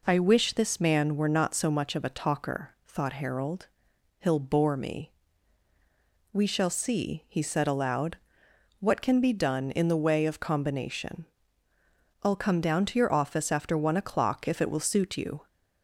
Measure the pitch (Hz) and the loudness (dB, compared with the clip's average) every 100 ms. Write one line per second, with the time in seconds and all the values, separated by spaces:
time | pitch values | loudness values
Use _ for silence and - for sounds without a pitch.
0 | - 180 180 226 - - 220 - 165 156 | 2 2 6 4 4 -2 -2 0 2 4
1 | 151 147 151 156 156 - 165 147 147 156 | 2 0 2 2 2 0 0 0 -2 -4
2 | 135 - 156 143 - - 143 _ _ - | -6 -4 -2 -2 -4 -8 -10 _ _ -4
3 | 135 135 131 127 139 185 - _ _ _ | -4 -4 -6 -4 -4 -6 -12 _ _ _
4 | _ _ 180 156 131 147 151 139 - - | _ _ 0 0 2 2 2 0 -4 -8
5 | 160 _ _ _ _ _ _ _ _ _ | -12 _ _ _ _ _ _ _ _ _
6 | _ _ _ 196 208 - 180 - - 220 | _ _ _ -2 0 2 0 0 -2 -2
7 | - 160 _ 170 147 160 147 139 131 123 | -2 -8 _ -4 -2 0 0 0 0 -2
8 | 160 - _ _ _ _ _ _ 196 - | -4 -8 _ _ _ _ _ _ 0 0
9 | - 254 254 202 143 131 135 - 170 165 | 2 2 2 2 0 0 -2 0 2 2
10 | 156 156 156 151 - 147 143 139 - - | 2 2 0 -2 -2 -2 0 -4 -6 -8
11 | - - 165 _ _ _ _ _ _ _ | -10 -12 -16 _ _ _ _ _ _ _
12 | _ _ 202 196 - 175 165 160 202 240 | _ _ -2 -2 0 0 2 0 0 0
13 | 240 151 139 - - 151 - 160 156 170 | 2 2 0 -4 -2 -4 -2 0 0 0
14 | - - 110 - - 135 - 151 - 208 | -2 0 0 0 -4 -2 -2 -2 0 0
15 | 185 - - 147 _ _ _ _ | 0 -4 -8 -8 _ _ _ _